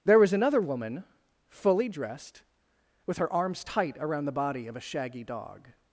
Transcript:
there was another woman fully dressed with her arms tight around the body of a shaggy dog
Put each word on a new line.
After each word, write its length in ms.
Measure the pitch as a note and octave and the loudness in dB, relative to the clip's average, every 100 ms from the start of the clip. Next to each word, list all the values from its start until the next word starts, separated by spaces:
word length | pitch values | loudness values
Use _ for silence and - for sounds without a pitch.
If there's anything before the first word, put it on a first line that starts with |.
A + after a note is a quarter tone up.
there 160 | F3 A3 | 8 8
was 140 | G3+ | 8
another 280 | G3 B3+ C#4+ | 4 2 2
woman 420 | E3 B2+ A2+ C#3 - _ _ _ _ | 0 -4 -4 -8 -12 _ _ _ _
fully 400 | - G3+ F#3 B3 | 0 2 2 0
dressed 560 | D#3 A2 C3 - - _ _ _ _ _ _ | -4 -8 -8 -16 -20 _ _ _ _ _ _
with 120 | - F3+ | -6 -2
her 140 | E3+ | 0
arms 320 | F3 F#3 F3+ | 0 -2 -4
tight 340 | - A3 F3 - | -4 -2 -2 -4
around 280 | D3+ D3 C#3+ | -4 -2 -2
the 60 | |
body 360 | C3+ C#3+ C3 A#2 | -2 -2 -4 -8
of 80 | A#2 | -12
a 40 | |
shaggy 440 | - D3+ B2+ B2 | -8 -6 -6 -8
dog 460 | A2+ A#2 G#2 G2+ B2+ - _ | -10 -10 -10 -16 -20 -20 _